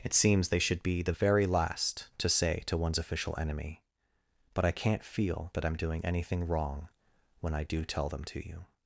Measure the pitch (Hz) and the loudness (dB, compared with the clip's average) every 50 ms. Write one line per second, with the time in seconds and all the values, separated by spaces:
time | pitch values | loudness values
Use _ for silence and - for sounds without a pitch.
0 | - 123 - - - 107 101 98 90 - - 87 - - 90 87 - 92 90 87 | 0 6 4 6 8 8 6 6 4 4 2 2 2 2 0 0 0 -2 -2 0
1 | 87 - 85 - 101 101 101 104 101 92 90 85 82 85 80 - - - - - | 0 0 0 2 2 4 4 4 4 4 2 2 2 0 -2 -4 -4 -4 -4 -6
2 | - - _ - - 87 - - 87 82 80 82 - - 90 82 82 82 80 82 | -14 -14 _ -4 0 2 2 2 2 2 0 -2 -2 -2 0 0 0 0 0 -2
3 | 78 - - - - 82 - - 80 76 73 73 73 78 80 _ _ _ _ _ | -2 -2 -4 -4 -4 -4 -4 -2 -2 -2 -2 -4 -6 -8 -10 _ _ _ _ _
4 | _ _ _ _ _ _ _ _ _ _ _ - 90 87 - - - 113 107 - | _ _ _ _ _ _ _ _ _ _ _ 2 2 2 0 2 0 0 0 0
5 | - - - - 107 90 82 82 78 87 - - - 80 82 82 82 82 80 80 | -4 -8 -2 -2 0 0 -2 -4 -6 -6 -4 -2 -2 -2 -2 -2 -2 -2 -2 -2
6 | 87 87 87 87 85 - 95 87 87 85 85 78 78 71 69 73 80 - _ _ | -2 0 -2 -2 -2 -2 -2 -2 0 0 0 0 0 -2 -4 -8 -10 -12 _ _
7 | _ _ _ _ _ _ _ _ - 80 78 76 76 - 80 80 78 - - 76 | _ _ _ _ _ _ _ _ -4 -2 -2 -2 -2 -2 -2 -2 -2 -2 -4 -4
8 | 73 73 76 73 78 - - - - - - 82 90 _ _ _ _ | -2 -2 -4 -6 -8 -8 -10 -10 -10 -10 -12 -14 -16 _ _ _ _